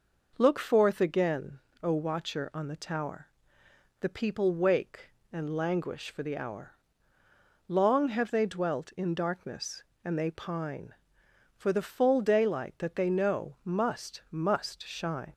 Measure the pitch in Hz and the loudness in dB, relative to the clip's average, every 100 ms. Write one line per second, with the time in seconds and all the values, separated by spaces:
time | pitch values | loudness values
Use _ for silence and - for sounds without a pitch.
0 | _ _ _ - 247 294 - 226 208 202 | _ _ _ 4 4 4 2 6 6 4
1 | 180 185 175 147 - 143 _ _ 170 156 | 0 2 2 0 -6 -16 _ _ -2 -2
2 | 160 160 - 156 139 156 147 156 - 156 | -2 -4 -4 -6 -6 -8 -8 -10 -6 -4
3 | 147 - - _ _ _ _ _ _ _ | -4 -8 -20 _ _ _ _ _ _ _
4 | 185 - 220 202 190 170 185 170 - - | -8 -2 -4 2 2 4 4 4 0 -16
5 | - _ _ 170 151 156 165 180 - 151 | -20 _ _ -6 -4 -2 0 0 -2 -10
6 | - - 151 143 127 104 131 _ _ _ | -10 -8 -6 -6 -6 -10 -14 _ _ _
7 | _ _ _ _ _ _ - 180 202 269 | _ _ _ _ _ _ -2 4 4 4
8 | 285 220 233 226 220 180 175 135 156 - | 2 0 0 2 0 0 0 0 -4 -4
9 | 185 170 170 180 - - - - _ _ | -2 0 -2 -2 -8 -10 -10 -12 _ _
10 | 175 160 160 160 - 165 156 135 - - | -4 -2 -2 -4 -8 -6 -6 -8 -12 -20
11 | _ _ _ _ _ _ 196 196 190 - | _ _ _ _ _ _ 0 0 -2 2
12 | 254 262 208 214 220 143 123 _ 170 - | 4 4 4 4 4 0 -6 _ -4 0
13 | 185 185 202 - - - 180 185 233 - | 2 2 2 0 -6 -10 -4 0 0 -2
14 | - - _ 156 170 208 - - - - | -12 -18 _ -2 0 0 -2 -14 -14 -6
15 | 170 151 123 | -4 -6 -8